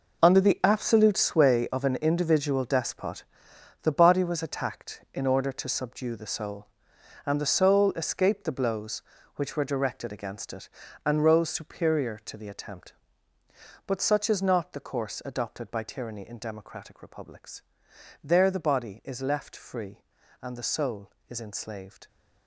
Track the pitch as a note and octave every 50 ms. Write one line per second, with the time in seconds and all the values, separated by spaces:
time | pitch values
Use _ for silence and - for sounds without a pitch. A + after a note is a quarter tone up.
0 | _ _ _ _ - F3 F#3 G3 F#3+ G3+ - - - F#3+ G#3+ G#3 - - A3+ A3
1 | G#3+ G#3+ G3 - - - - E3 D3 C3+ B2 A#2+ A#2+ - - C3 C3 C3+ B2+ B2+
2 | - D#3 E3+ E3+ F3 D#3 D#3+ D3+ C#3 D3 C#3 C3+ C3 - C#3 B2+ A2 - - -
3 | - E2+ F#2 - - _ _ _ _ - - - - - _ _ - D#3 C#3 -
4 | E3+ F3 F3+ F#3 F3+ E3+ F3 D#3 E3 D#3 - - C3+ A2 - _ - - - -
5 | - _ - - C3+ C3+ C3 C3+ B2+ C#3 C3 - - C3 - - B2+ A#2 _ -
6 | B2+ B2 A#2 G#2+ A2+ - - - A2 G#2 G2+ G2+ - _ _ _ _ _ _ _
7 | _ - - - - C#3+ D3 D3 D3 C#3 - - F#3 F#3+ G3 G3+ G3+ G3 - -
8 | D#3 - - - F#3 G3 G#3+ - _ D#3+ C3 C3+ C3 A#2 A2+ G#2+ G#2+ A2 - -
9 | _ _ _ - _ _ _ - C#3+ - - D#3 C#3+ C3 C#3+ C3+ C3+ B2+ - _
10 | - G#2+ G2+ G#2 - G2 G2 G#2+ - - - F#2+ - - _ - - - - -
11 | _ D3+ D3+ D3+ D3+ D#3+ D#3+ E3 E3+ - - - D#3 _ - - F3+ D#3+ D#3+ D3+
12 | C3+ A#2 G#2+ G#2+ _ - - G#2 G#2+ G#2 G2+ - - - G2 F2+ - - _ _
13 | _ _ _ _ _ _ _ _ _ _ _ - - - - - _ - F#3+ F#3+
14 | - - G#3+ G#3 - - G#3+ F3+ F#3+ F#3+ F#3 F3+ D#3+ _ - C#3 _ - - B2
15 | A2 G#2 - - - C#3+ B2+ - A#2+ A2+ _ - A#2 - - A2+ A2 - - C#3
16 | B2 A2+ G#2+ G#2 G2 - A#2+ A2+ - A#2 G#2+ G#2+ - - - G#2+ - - - _
17 | - E2+ - - F#2+ - D2+ - - - - - _ _ _ _ _ _ _ -
18 | - - - _ - C#3 E3+ F3+ F#3+ F#3+ F3+ F3+ - D#3+ C#3+ C3 A#2+ A2 G2 A2
19 | _ - C3 A#2 C3 C3+ D3 C#3+ - - - - - - - B2 G#2+ G2 G#2 _
20 | _ _ _ _ _ _ _ _ - B2 B2 A#2+ A#2 - - - D3+ C3 A2+ G2+
21 | G2+ _ _ _ _ _ B2 A#2 A2+ G#2 - - - A#2 G#2+ G2 F#2+ G2 - _
22 | - _ _ _ _ _ _ _ _